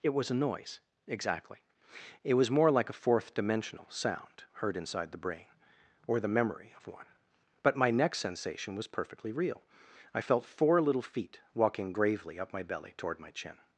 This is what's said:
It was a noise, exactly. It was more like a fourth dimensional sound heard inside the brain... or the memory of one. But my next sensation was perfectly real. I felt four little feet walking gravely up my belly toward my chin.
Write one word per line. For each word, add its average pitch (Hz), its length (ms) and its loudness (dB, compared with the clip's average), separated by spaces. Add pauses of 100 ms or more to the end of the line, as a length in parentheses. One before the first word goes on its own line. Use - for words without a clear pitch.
It 151 100 2
was 135 180 0
a 123 40 2
noise, 123 440 -2 (280)
exactly. 98 520 -4 (640)
It 139 120 2
was 127 140 6
more 151 220 6
like 123 180 4
a 113 40 -10
fourth - 400 2
dimensional 104 560 -2
sound - 640 -6
heard 98 240 -4
inside 85 340 -6
the 87 60 -12
brain... 85 280 -6 (640)
or 117 120 0
the 104 80 -2
memory 107 500 0
of - 100 -18
one. - 180 -16 (580)
But 139 140 4
my 127 140 4
next 131 280 2
sensation 92 600 -8
was 107 100 -8
perfectly - 460 -8
real. 156 300 -4 (500)
I 113 80 -2
felt 120 280 0
four 165 360 4
little 135 200 2
feet - 380 -8 (140)
walking 104 380 2
gravely 101 480 0
up 95 120 -6
my 95 120 -6
belly 85 340 -8
toward 82 220 -6
my 76 120 -16
chin. - 260 -12 (200)